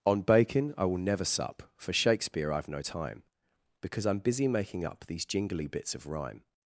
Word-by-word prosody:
On 100 0 +4
Bacon 115 +7 +5
I 95 - +1
will 90 0 +1
never 95 +1 0
sup, 80 - 0 0.2
For - - -7
Shakespeare 75 -1 +3
I've 75 0 -2
no 70 -1 -6
time; 70 - -6 0.6
Because 110 -1 -4
I'm 100 0 +2
busy 125 +6 +2
making 105 -7 -1
up 80 - -8
These 85 +1 -4
jingly 90 -6 -2
bits - - -4
of - - -13
rhyme. 75 -4 -7
95 Hz, 190 wpm, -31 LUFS, 80-105 Hz, 0.6 s, Bacon